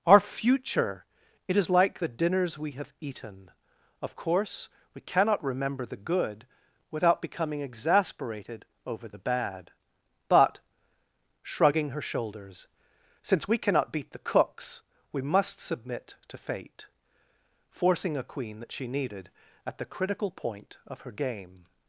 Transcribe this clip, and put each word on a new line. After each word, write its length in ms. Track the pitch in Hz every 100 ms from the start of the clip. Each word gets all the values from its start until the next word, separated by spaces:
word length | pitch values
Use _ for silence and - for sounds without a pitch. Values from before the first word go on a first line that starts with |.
| -
Our 120 | 202
future! 840 | - - 220 269 - 180 113 95 _ _ _ _ -
It 80 |
is 140 | 185 180
like 300 | 180 196 -
the 100 | 160
dinners 500 | 117 170 185 175 143
we 140 | 151
have 220 | 135 143 _
eaten; 500 | 143 127 110 95 95 _ _ _ _ _
of 140 | 135 -
course 540 | 165 180 208 - - _ _
we 80 | -
cannot 420 | - 185 214 208
remember 420 | 139 127 139 135 120
the 120 | 104
good 480 | 101 180 123 107 - _ _ _ _
without 320 | 156 170 170
becoming 380 | 170 - 156 147
exasperated 1040 | 139 113 131 190 185 - 131 107 101 110 - _ -
over 240 | 113 110
the 80 | 98
bad: 540 | 127 123 110 95 90 _ _ _ _ _ _
but" 300 | 175 139 - _ _ _ _ _ _ _ _
shrugging 460 | - - 156 151 147
her 100 | 139
shoulders 680 | - 135 113 101 98 92 - _ _ _ _ _
"since 240 | - 170 -
we 120 | 233
cannot 340 | - 165 -
beat 200 | 139 -
the 120 | -
cooks, 580 | - 185 139 - - - _ _ _
we 100 | 139
must 380 | 135 185 190 -
submit 560 | - 135 117 120 - - -
to 80 | -
fate," 480 | - 107 - - - _ _ _ _ _ _ _ _
forcing 460 | - 180 175 180 143
a 80 |
queen 380 | 117 - 113 107
that 100 | 117
she 160 | - 123
needed 420 | 139 127 101 92 _ _ _ -
at 140 | -
the 60 | -
critical 460 | - 185 196 196
point 460 | - 120 104 - - -
of 140 | 131
her 100 | 127
game. 540 | 107 139 110 92 92 87 _